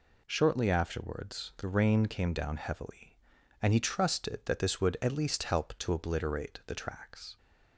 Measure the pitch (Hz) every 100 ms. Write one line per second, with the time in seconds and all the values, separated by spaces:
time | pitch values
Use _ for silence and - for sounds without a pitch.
0 | _ _ - - 156 123 110 87 85 -
1 | - - 101 - - - 95 98 107 107
2 | 110 - 87 80 73 78 - 85 - -
3 | - _ _ _ _ _ 107 110 - -
4 | 185 - - - - - 95 - 92 87
5 | 123 139 151 - - 82 - - - 82
6 | 85 82 78 73 76 - - - - -
7 | - - - - _ _ _